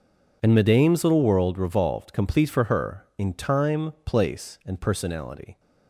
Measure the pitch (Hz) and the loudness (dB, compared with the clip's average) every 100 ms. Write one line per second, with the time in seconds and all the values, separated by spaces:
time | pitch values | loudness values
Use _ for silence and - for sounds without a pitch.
0 | _ _ _ _ 110 113 101 117 156 170 | _ _ _ _ 4 4 6 4 4 4
1 | 165 160 120 95 90 90 92 101 85 57 | 2 4 4 2 0 -2 -2 0 -2 -4
2 | - - 98 - 151 - 117 101 55 - | -8 -4 0 0 0 0 0 -2 -4 -10
3 | _ - 98 87 - 139 147 151 156 - | _ -6 -6 -6 -4 -2 0 -2 -6 -10
4 | - 117 85 - - - - 92 - 98 | -2 0 0 -4 -16 -16 -10 -6 -4 -4
5 | 90 82 64 69 - - _ _ | -4 -6 -10 -14 -18 -20 _ _